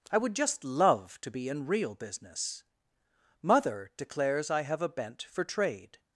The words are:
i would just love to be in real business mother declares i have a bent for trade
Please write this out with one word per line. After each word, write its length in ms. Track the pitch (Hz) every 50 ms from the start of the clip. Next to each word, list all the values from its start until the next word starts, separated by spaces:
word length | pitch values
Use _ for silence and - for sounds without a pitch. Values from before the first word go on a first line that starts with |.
| _ -
i 80 | -
would 180 | 220 233 247 202
just 280 | 247 294 277 - - -
love 560 | 135 127 143 185 190 139 101 95 92 - -
to 80 | - 131
be 200 | 110 127 127 131
in 180 | 143 147 139
real 280 | 135 190 220 190 117 104
business 680 | _ 117 104 95 - - 90 80 - - - - - _ _ _ _ _ _ _ _ _ _ _ _ _ _ _ _
mother 500 | - 170 226 277 - 139 104 101 98 - _
declares 520 | - 139 - - 151 139 139 139 147 151 151
i 120 | 160 151
have 200 | 147 135 160 151
a 80 | 175 165
bent 340 | - - 117 104 123 - -
for 200 | - - - 175
trade 560 | - - - 202 170 110 95 - - - _ _ _ _